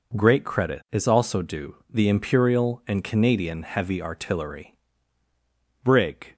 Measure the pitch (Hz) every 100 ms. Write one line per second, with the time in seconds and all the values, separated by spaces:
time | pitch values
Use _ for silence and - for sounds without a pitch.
0 | _ 110 107 139 - - 85 69 _ 107
1 | 123 117 117 98 80 78 73 - _ 107
2 | 104 101 - 131 123 120 120 120 - 101
3 | - 110 117 110 82 82 80 - 92 92
4 | 85 82 - 90 73 73 87 _ _ _
5 | _ _ _ _ _ _ _ _ 123 131
6 | 85 69 -